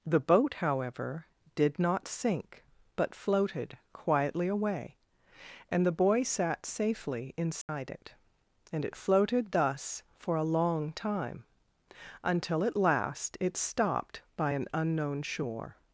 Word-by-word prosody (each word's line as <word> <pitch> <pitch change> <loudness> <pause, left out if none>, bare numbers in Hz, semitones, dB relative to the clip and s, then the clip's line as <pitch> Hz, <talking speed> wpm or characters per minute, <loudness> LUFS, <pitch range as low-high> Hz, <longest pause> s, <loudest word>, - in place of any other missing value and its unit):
The 160 0 +4
boat, 185 - +5
however, 135 0 -2 0.3
did 150 -1 +3
not 175 +1 +1
sink, - - -3 0.3
but - - 0
floated 200 -1 0 0.2
quietly 155 +3 +1
away, 205 +1 -2 0.7
and 175 0 +3
the 180 - +5
boy 195 +8 +4
sat 175 -10 0
safely 140 - -3
inside 155 -4 -4
it, - - -15 0.6
and 155 -3 -2
it - - -5
floated 205 +3 +3
thus 135 0 0 0.2
for 170 - -2
a 155 0 0
long 165 -2 +1
time, 205 +4 -4 0.8
until 175 -1 +1
at 235 - 0
last 180 -8 +2
it 185 -1 -1
stopped - - -1
by 150 -3 0
an 140 -3 -2
unknown 155 -3 0
shore. 120 -7 -5
165 Hz, 130 wpm, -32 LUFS, 150-190 Hz, 0.8 s, boat